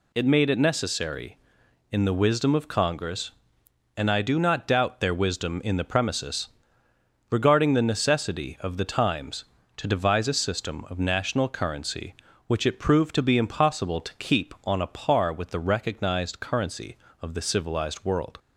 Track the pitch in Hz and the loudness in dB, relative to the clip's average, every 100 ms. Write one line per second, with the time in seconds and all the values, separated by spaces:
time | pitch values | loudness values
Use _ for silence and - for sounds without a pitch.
0 | _ 117 123 147 143 117 151 - - - | _ 0 4 4 4 4 2 0 -4 -4
1 | 82 69 60 - _ _ _ _ _ 104 | -4 -6 -10 -16 _ _ _ _ _ 0
2 | 98 92 104 117 139 151 - - 87 82 | 2 4 2 4 2 2 0 0 0 0
3 | 85 92 - _ _ _ _ _ _ - | -8 -8 -10 _ _ _ _ _ _ -2
4 | 107 104 104 151 175 156 - 127 123 - | 0 2 0 0 0 -2 2 2 2 0
5 | 95 87 95 87 87 87 107 92 85 127 | -2 2 0 0 -4 -4 -2 -2 0 0
6 | 120 - 71 - - _ _ _ _ _ | 0 -4 -6 -8 -10 _ _ _ _ _
7 | _ _ _ 120 143 147 151 131 117 107 | _ _ _ 2 4 6 4 4 2 0
8 | - 147 - 85 67 - 92 90 95 - | 0 0 0 -6 -8 -6 -6 -4 -2 0
9 | 110 78 80 - - _ _ - 107 98 | 0 0 -8 -14 -16 _ _ -10 -2 2
10 | 98 107 117 139 - 87 - 78 82 87 | 4 2 2 -2 -2 -4 -6 -10 -8 -2
11 | 90 92 95 135 131 - 87 73 - - | 0 0 0 0 -2 -2 -4 -4 -6 -8
12 | - - _ _ _ 117 127 - - 151 | -12 -16 _ _ _ 2 2 0 2 4
13 | 156 - 131 123 113 - 151 - 90 82 | 4 0 2 2 2 0 0 0 -4 -4
14 | - - - 127 - - - 95 87 - | -6 -14 0 0 0 -10 -2 -2 -2 -4
15 | - 139 87 80 85 87 85 107 - 101 | 0 2 2 -2 -6 -4 0 0 -2 -4
16 | 98 90 90 - - 123 104 - - - | -2 0 -4 -8 -4 -2 -2 -8 -14 -16
17 | - _ 82 87 - 104 82 80 78 - | -20 _ -8 -6 -2 -2 -2 -4 -4 -4
18 | 95 90 - - _ | -2 -2 -4 -14 _